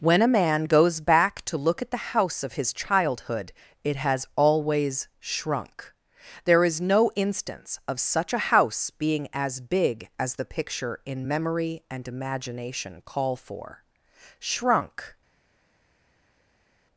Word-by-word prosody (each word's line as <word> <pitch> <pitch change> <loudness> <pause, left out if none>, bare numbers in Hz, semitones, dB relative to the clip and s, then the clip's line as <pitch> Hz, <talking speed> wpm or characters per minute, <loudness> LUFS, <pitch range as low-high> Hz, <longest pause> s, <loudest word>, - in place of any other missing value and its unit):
When 170 +6 +6
a 240 +1 +5
man 160 -6 +3
goes 160 +1 +5
back 170 +5 +5
to 160 - -3
look 165 - 0
at 250 - -5
the 245 -1 -6
house 190 -10 +2
of 135 -2 -6
his 135 -4 -1
childhood, 180 - -1 0.3
it 145 -1 -1
has 135 -2 0
always 150 -2 +2
shrunk: - - -5 0.5
there 170 0 +7
is 170 -2 +1
no 200 +6 +4
instance 200 0 -3
of - - -4
such - - 0
a - - 0
house - - +4
being 155 -2 -2
as 135 -2 -3
big 125 -3 -1
as 130 -1 -2
the 130 - -5
picture 135 -6 -5
in 130 -1 -7
memory 165 +2 -2
and 130 -1 -9
imagination 125 -7 -7
call 130 -2 -3
for. 130 - -14 0.5
Shrunk - - -1
150 Hz, 135 wpm, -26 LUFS, 130-170 Hz, 0.5 s, there